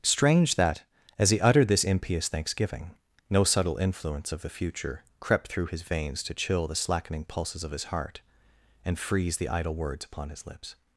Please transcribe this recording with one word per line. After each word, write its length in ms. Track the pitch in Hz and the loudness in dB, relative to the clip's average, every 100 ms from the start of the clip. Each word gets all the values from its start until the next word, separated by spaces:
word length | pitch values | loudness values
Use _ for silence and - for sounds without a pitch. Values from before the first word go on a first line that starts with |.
Strange 520 | - - 143 170 165 | 0 4 6 6 4
that, 280 | - 85 - _ _ _ - | 4 2 2 _ _ _ 0
as 100 | 98 | 2
he 100 | 104 | 6
uttered 280 | 110 143 113 | 6 6 6
this 160 | 101 | 4
impious 440 | 92 92 - 85 - | 4 0 0 -4 -2
thanksgiving, 640 | 78 78 - - - 85 - _ _ _ | -4 -6 -4 -4 -4 -12 -16 _ _ _
no 140 | 98 | 4
subtle 340 | 95 - 87 76 | 4 4 2 0
influence 560 | 95 - 80 73 - | 0 0 -6 -6 -6
of 100 | 78 | -8
the 80 | 80 | -8
future 540 | - 87 - 71 65 _ _ | -6 -6 -4 -8 -8 _ _
crept 280 | - 104 - | 0 0 0
through 180 | - 87 | -4 -4
his 140 | 85 | -6
veins 420 | - 82 76 65 | -4 -4 -2 -6
to 100 | - | -8
chill 340 | - - 92 78 | -6 0 0 0
the 100 | 80 | -4
slackening 480 | - 85 - 80 | 0 -2 -2 -8
pulses 400 | 76 - 82 80 | -6 -4 -4 -6
of 80 | 80 | -8
his 120 | 73 | -8
heart, 360 | - 85 - - _ _ _ _ _ _ | -4 -4 -6 -12 _ _ _ _ _ _
and 140 | 95 87 | -4 -4
freeze 380 | - 98 87 - | 0 0 0 -2
the 120 | 76 | -2
idle 260 | 85 82 | -2 -2
words 300 | 80 76 69 | -2 -4 -6
upon 260 | - - 71 | -10 -10 -10
his 160 | 76 - | -10 -14
lips. 300 | - - - _ | -14 -16 -18 _